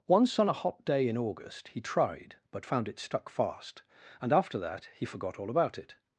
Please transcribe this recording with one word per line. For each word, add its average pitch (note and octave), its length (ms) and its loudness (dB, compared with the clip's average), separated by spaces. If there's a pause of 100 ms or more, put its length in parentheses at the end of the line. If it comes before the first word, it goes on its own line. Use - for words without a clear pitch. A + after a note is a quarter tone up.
Once A3+ 320 6
on G#3 100 6
a D#3+ 60 2
hot - 320 -4
day C#3 240 2
in A2+ 80 0
August - 520 -6
he A#2+ 120 -8
tried - 540 -2 (160)
but - 140 -10
found A#2+ 220 0
it G2+ 100 -10
stuck - 300 -6
fast - 540 -4 (400)
and B2 100 0
after E3 260 2
that E2+ 380 -6
he - 80 -6
forgot F#2+ 340 -6
all G2+ 120 -6
about D3 280 0
it. - 180 -16 (220)